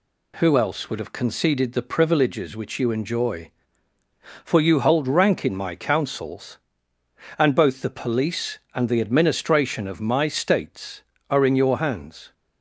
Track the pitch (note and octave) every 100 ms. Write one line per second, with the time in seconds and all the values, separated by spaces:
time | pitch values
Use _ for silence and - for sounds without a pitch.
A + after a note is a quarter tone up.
0 | _ _ _ - E3 C#3 G#2 - - G#2
1 | G2+ - B2 - E3 C3 B2+ B2 - -
2 | D#3+ E3 B2+ A2+ E2+ G2+ G#2 - B2 A2
3 | G2+ A#2 A#2+ E2+ E2+ _ _ _ _ _
4 | _ _ - - - E3 D#3 D#3 A#2+ E3
5 | C3 D3+ G3+ F#3+ C3 F#2+ F#2+ F2 - D3+
6 | D3 - D#2 E2+ - - _ _ _ _
7 | _ _ - - D3+ C#3 D3 C3 - -
8 | A#2+ A#2 D3+ - - - _ - A#2+ A#2+
9 | G#2 C3 E3+ B2+ - D3+ C3+ - F#2+ F#2+
10 | A2 B2+ D3+ - - C#3+ D#2 - - -
11 | _ _ _ C#3 C3+ C3 C3+ B2 D3+ G2+
12 | D2 - - _ _ _